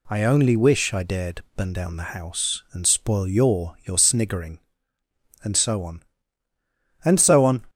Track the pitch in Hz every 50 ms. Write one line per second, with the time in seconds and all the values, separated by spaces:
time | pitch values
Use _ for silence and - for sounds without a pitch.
0 | _ - 107 104 110 117 139 147 135 123 117 110 117 139 143 - - - - 95
1 | 90 87 98 92 90 87 85 - - _ _ - 101 92 90 90 87 87 85 82
2 | 82 - - 95 82 82 - - - - - - _ _ - 90 87 - - -
3 | _ - 107 101 95 92 95 110 131 131 104 87 85 82 - _ _ - 92 87
4 | - - - 117 113 98 101 90 85 82 80 - _ _ _ _ _ _ _ _
5 | _ _ _ _ _ _ _ _ - 107 101 - - 120 110 98 90 85 82 82
6 | _ _ _ _ _ _ _ _ _ _ _ _ _ _ _ _ _ _ _ _
7 | - 160 185 185 - - 170 143 131 131 127 120 - - _